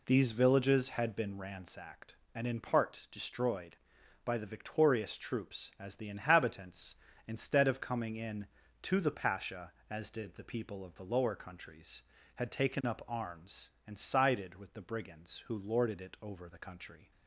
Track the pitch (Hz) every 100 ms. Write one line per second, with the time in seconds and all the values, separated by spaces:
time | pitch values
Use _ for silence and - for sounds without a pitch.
0 | - 131 127 110 127 135 131 135 127 -
1 | 117 104 101 98 95 95 92 - 85 -
2 | - - _ 117 120 117 - 156 113 -
3 | - - - - 123 98 87 - _ _
4 | - - - 117 104 107 - - 156 123
5 | 101 - - 120 92 - - - 98 -
6 | 107 101 131 165 123 - 92 - - -
7 | - - - 113 - 143 135 127 - 123
8 | 113 110 113 107 101 _ _ _ - 190
9 | 165 - 123 95 - 92 87 _ _ 107
10 | 107 110 101 - 98 117 107 101 92 -
11 | 95 123 123 98 - 87 - 78 78 -
12 | _ _ _ - 120 - 139 - 127 110
13 | - 117 95 85 85 - - _ - 101
14 | - 135 135 117 92 92 98 - - 113
15 | 87 80 85 - - 110 98 117 120 92
16 | 92 - 107 92 87 92 - 90 - 80
17 | - _